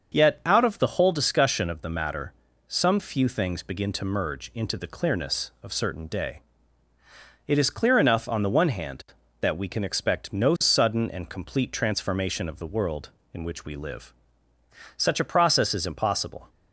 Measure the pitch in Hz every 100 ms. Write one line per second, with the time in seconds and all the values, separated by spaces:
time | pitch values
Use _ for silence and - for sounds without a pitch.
0 | _ 151 151 - 165 208 240 - - -
1 | 185 156 - - 135 - 87 82 82 82
2 | 78 73 67 _ _ _ _ - 180 202
3 | - 135 127 - 92 87 - 92 101 -
4 | 98 101 82 69 - 117 107 95 82 -
5 | 170 101 71 - - _ - - 104 76
6 | 80 101 73 62 _ _ _ _ _ _
7 | _ - - _ - 147 139 - 233 254
8 | 139 113 - 110 101 123 175 101 73 67
9 | - _ _ _ 90 82 98 110 101 -
10 | - 90 - 98 127 170 - - 113 113
11 | 117 90 90 95 - 139 127 - 110 101
12 | - 95 95 - 85 73 82 107 92 76
13 | - _ _ 87 85 82 78 71 73 57
14 | - _ _ _ _ _ _ - - -
15 | - 151 160 180 170 139 110 101 85 80
16 | 107 101 82 71 - _ _